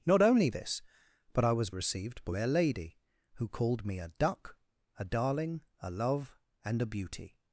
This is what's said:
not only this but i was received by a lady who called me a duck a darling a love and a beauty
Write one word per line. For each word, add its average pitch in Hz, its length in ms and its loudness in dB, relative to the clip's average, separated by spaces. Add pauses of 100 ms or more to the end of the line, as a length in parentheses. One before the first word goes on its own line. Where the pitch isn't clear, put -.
not 185 160 6
only 214 280 6
this - 320 -4 (520)
but 120 120 4
i 117 80 4
was 113 220 -2
received 98 540 -4
by 92 140 -2
a 113 80 0
lady 131 500 0 (380)
who 117 120 -4
called 117 380 -2
me 98 140 -4
a 85 100 -10
duck - 480 -2 (400)
a 104 80 -6
darling 139 580 -4 (180)
a 92 80 -8
love 127 460 -4 (280)
and 113 180 -2
a 120 40 2
beauty 98 540 -10 (140)